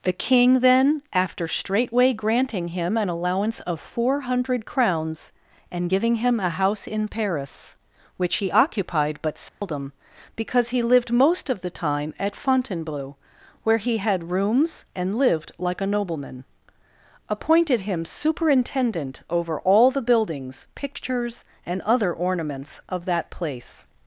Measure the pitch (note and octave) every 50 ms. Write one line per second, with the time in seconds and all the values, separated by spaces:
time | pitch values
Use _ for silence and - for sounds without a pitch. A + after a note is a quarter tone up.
0 | - F#3+ F3+ - - - C4 B3 B3 B3 B3+ B3+ A#3+ B3+ B3+ C4 C4+ C#4 D#4 D4
1 | _ _ - F#3 F#3 F#3 - - E3+ E3 - - - - F#3+ G#3 B3 - - B3
2 | B3 C4 B3 G3+ - G#3+ A3+ A#3+ C4 B3+ - F#3+ E3+ F3 E3+ F#3 E3+ F3 G#3+ A3+
3 | G#3 F#3+ E3+ E3+ F3 F3+ F#3 F#3+ G#3 A3 G#3+ - - - E3 D#3 - - - A#3+
4 | A#3 B3 C#4 C#4+ C4 B3 B3+ B3 B3 - B3+ A#3+ G#3 - - C4+ B3 G3+ E3+ D#3+
5 | D#3+ D#3+ D#3+ - - - _ _ _ _ _ _ _ _ - F3 F3+ E3+ F#3 G3
6 | G#3+ A#3 A#3 A3 A3+ B3 A#3+ A3+ G3 F3 D#3 E3+ F#3+ G3 G#3+ - - - G#3+ G#3+
7 | G#3+ G#3 - A3+ A3 G3+ F3 C#3+ C#3 - - - - - - _ _ _ _ _
8 | _ _ _ - F3+ F3 - - G3+ F#3 - G#3 C4 - - A3 F#3 - - D#3+
9 | D3 D3+ D3+ - - D#3 - - - - _ _ G#3 E3+ D3+ C#3+ C#3 C#3 _ _
10 | _ _ - - - - _ - A3 - - B3 A#3 - B3 B3+ A#3 A#3 B3 B3
11 | A#3+ - A#3 A#3+ C4 D#4+ F4 - - - A#3+ F#3+ - F3+ _ - F3+ D3+ D3 D3
12 | D3 D#3 - - F#3+ G3+ - - - C4 C4 B3+ B3 - G3 E3 D#3+ D#3 D3+ C#3+
13 | C3+ C3+ C#3+ _ _ _ _ _ - - _ _ _ A3 A3+ A3 F#3+ B3 A3+ G#3+
14 | F#3+ A3+ G3 F3+ E3 E3+ F3+ F#3+ G3 G3+ A3+ B3+ D#4 D#4+ - - - _ _ -
15 | F3+ F#3 G3+ A#3 C#4 B3 E3+ D#3+ - - - - F3+ F3+ F3+ - G3 G3 G3+ G#3
16 | G3+ F3 E3+ D3 C#3 C3 C3 B2+ C3 _ _ _ _ _ _ _ _ _ _ _
17 | _ _ _ _ _ - G#3 - - - D#4+ E4+ E4+ E4 C4+ G#3+ F#3+ G3+ F#3+ E3
18 | E3 - - - - D4+ D#4 - E4 D#4+ C#4 B3+ B3 - - C#4 B3+ A#3 G#3 E3+
19 | C#3+ C3 C3 - - - E3+ E3+ E3+ E3 D#3+ - - F#3 G3 G#3+ A#3+ C4 B3 C#4
20 | A3+ B3 A#3+ A3 A3 F3 D#3 C#3 C3 B2+ C3 - - _ _ - - C#4 _ -
21 | - - B3+ B3 A#3+ A#3+ A#3 - - _ _ _ _ - F3+ F#3+ - G3+ A#3+ B3
22 | A3 F3+ D#3+ - F3 F#3 F#3 F3 D#3+ D3+ C#3 C3+ C#3 - - - _ - F#3 F3+
23 | F3 F#3 F3 E3+ - _ - - F3+ D3+ C3+ A#2+ - - - - - _ _ _
24 | _